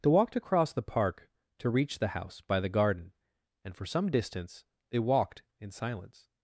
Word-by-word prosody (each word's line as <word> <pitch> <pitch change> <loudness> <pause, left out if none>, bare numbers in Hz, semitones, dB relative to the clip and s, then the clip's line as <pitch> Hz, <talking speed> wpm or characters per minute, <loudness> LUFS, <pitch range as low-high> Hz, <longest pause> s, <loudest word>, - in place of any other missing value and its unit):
They 145 - +5
walked 210 +10 +6
across 180 -9 +2
the - - -1
park - - -1 0.3
to 120 - 0
reach 130 +4 +1
the - - +1
house - - -8
by 95 -1 +1
the 95 0 -2
garden, 95 -3 +2 0.5
and 95 -2 -11
for 100 - -9
some 170 - 0
distance 95 - -3 0.2
they 120 - -2
walked 130 +3 +2 0.2
in 105 -1 -12
silence. 115 0 -8
115 Hz, 185 wpm, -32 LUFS, 95-145 Hz, 0.5 s, walked